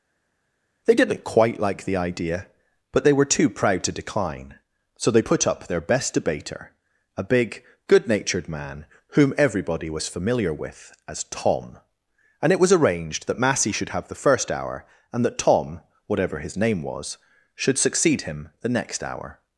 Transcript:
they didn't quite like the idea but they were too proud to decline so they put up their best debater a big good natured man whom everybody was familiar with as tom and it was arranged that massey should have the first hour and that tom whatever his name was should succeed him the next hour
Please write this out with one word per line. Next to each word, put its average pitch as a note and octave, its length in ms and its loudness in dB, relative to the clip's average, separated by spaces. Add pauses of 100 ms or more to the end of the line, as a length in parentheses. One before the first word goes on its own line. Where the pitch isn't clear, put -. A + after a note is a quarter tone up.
(840)
they A#3 100 6
didn't - 280 2
quite A2+ 360 4
like G2 260 -2
the F#2+ 100 -2
idea F2 520 -2 (440)
but C3 120 2
they D3 100 6
were C#3 120 6
too C#3+ 240 2
proud G2 340 0
to - 80 -2
decline D#2 640 -6 (420)
so - 140 2
they A2 100 8
put - 280 2
up - 200 -4
their F2 140 -2
best B2 340 -2
debater - 580 -4 (440)
a G2+ 60 -6
big A#2+ 400 0 (240)
good F#3+ 200 6
natured G2 420 -2
man D2 380 -10 (220)
whom C#3 280 4
everybody E2+ 540 0
was D#2 180 -6
familiar G2 440 -2
with C2+ 400 -12 (140)
as - 180 -10
tom B1+ 520 -4 (640)
and D3+ 100 2
it F#3 80 2
was F3+ 140 4
arranged F2 540 0
that G2 140 -4
massey B2+ 340 0
should - 160 -4
have F2+ 180 -6
the G2 80 -12
first - 380 2
hour C2 320 -8 (260)
and A#2+ 140 -2
that - 140 -2
tom E2+ 420 0 (260)
whatever F#2 320 -2
his D#2 180 -8
name G#2 240 0
was C2+ 380 -10 (360)
should - 220 0
succeed - 460 2
him D2+ 260 -10 (120)
the A#2 80 -6
next A#2 340 -4
hour C2 380 -10 (160)